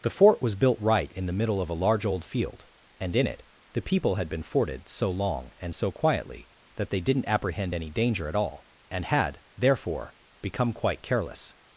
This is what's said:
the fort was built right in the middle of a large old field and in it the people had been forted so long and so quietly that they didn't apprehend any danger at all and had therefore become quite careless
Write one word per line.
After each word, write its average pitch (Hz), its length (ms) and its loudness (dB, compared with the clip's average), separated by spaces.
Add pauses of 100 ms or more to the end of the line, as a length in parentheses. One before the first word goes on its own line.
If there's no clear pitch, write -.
the 120 60 0
fort 202 320 6
was 113 140 0
built 120 240 4
right 104 320 2
in 92 160 -4
the 87 60 -2
middle 104 280 0
of 85 80 -2
a 85 60 -2
large 104 300 2
old 95 200 0
field - 420 -4 (320)
and 90 160 -4
in 131 120 4
it - 160 -8 (300)
the 120 80 0
people 135 340 2
had 90 140 -2
been 80 140 -6
forted 80 460 -2
so 101 220 0
long 90 500 -2
and 87 140 -6
so 101 180 0
quietly 87 580 -2 (260)
that - 140 -4
they 95 120 -2
didn't 135 260 0
apprehend 95 480 -2
any 82 160 -4
danger 95 380 0
at 80 80 -6
all 101 320 -2 (220)
and 90 160 -4
had 92 340 0 (180)
therefore 95 580 0 (240)
become 117 320 -2
quite 90 300 -2
careless 90 540 -2 (200)